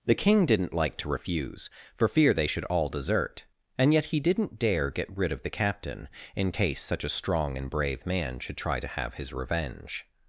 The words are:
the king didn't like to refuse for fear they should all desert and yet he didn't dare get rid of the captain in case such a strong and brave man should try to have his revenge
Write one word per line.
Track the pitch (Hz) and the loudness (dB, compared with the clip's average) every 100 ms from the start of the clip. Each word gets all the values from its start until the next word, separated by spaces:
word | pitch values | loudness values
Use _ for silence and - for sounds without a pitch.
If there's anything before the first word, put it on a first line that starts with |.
the | - | 2
king | 117 196 214 | 4 6 6
didn't | 156 104 90 | 6 4 2
like | 85 78 - | 0 0 -2
to | 76 | -4
refuse | 69 - 85 65 - - - - | -4 -2 -2 -2 -6 -10 -10 -20
for | _ 110 | _ 2
fear | 156 147 | 4 4
they | 85 76 | 4 0
should | - | -2
all | - 87 73 | 0 0 0
desert | 73 69 104 71 - - _ _ - | -2 0 0 -2 -8 -14 _ _ 2
and | 135 | 4
yet | 156 | 4
he | - 156 | 2 0
didn't | 160 185 214 - | 2 2 -2 0
dare | 113 85 69 | 0 2 0
get | 76 - | -2 -6
rid | 92 87 | -2 -2
of | 71 | 0
the | - | -6
captain | - 104 - 76 52 - - - | 0 -2 0 -8 -8 -12 -16 -10
in | - 95 | -2 -2
case | - 90 69 | 2 0 0
such | - 85 | -2 -2
a | 73 | -2
strong | - - 85 73 67 | -2 0 0 0 -4
and | 67 | -4
brave | 76 71 65 - | -2 -2 -2 -2
man | 92 69 62 | -2 -2 -6
should | - - | -8 -6
try | 80 64 | -4 -4
to | - | -4
have | - 58 - | -6 -6 -8
his | 67 | -8
revenge | 65 64 82 71 50 - - - _ | -6 -2 -2 -4 -8 -12 -12 -12 _